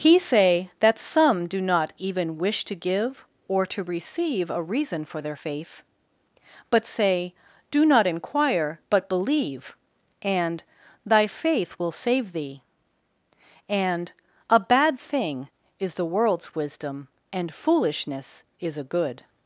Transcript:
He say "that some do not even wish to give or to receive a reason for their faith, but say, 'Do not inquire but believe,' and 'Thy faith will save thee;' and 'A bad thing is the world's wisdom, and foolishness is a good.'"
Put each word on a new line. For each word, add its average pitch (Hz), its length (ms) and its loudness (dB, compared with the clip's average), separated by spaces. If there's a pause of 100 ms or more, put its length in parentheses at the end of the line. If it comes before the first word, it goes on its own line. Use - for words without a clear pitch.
He 320 160 6
say 185 600 2
"that 220 180 4
some 247 480 2
do 190 160 -6
not 180 380 0
even 175 400 -4
wish 202 260 -2
to - 80 -8
give 196 500 -4 (240)
or 190 200 0
to - 160 -8
receive 180 680 -4
a 165 100 -4
reason 170 460 -4
for 156 160 -8
their 147 140 -8
faith, 147 500 -10 (880)
but 220 140 4
say, 180 480 0 (360)
'Do 294 160 4
not 247 220 6
inquire 170 720 -2 (100)
but 196 200 2
believe,' 185 680 -2 (480)
and 175 400 -2 (420)
'Thy 214 220 4
faith 277 520 -2
will 170 120 -2
save 240 400 -2
thee;' 143 320 -8 (1040)
and 185 460 -2 (380)
'A 226 80 8
bad 262 400 2
thing 151 500 -4 (300)
is 190 160 -6
the 175 100 -2
world's 180 500 0
wisdom, 143 520 -6 (260)
and 175 220 -4
foolishness 151 880 -2 (180)
is 160 160 -6
a 147 60 -8
good.'" 135 420 -4 (200)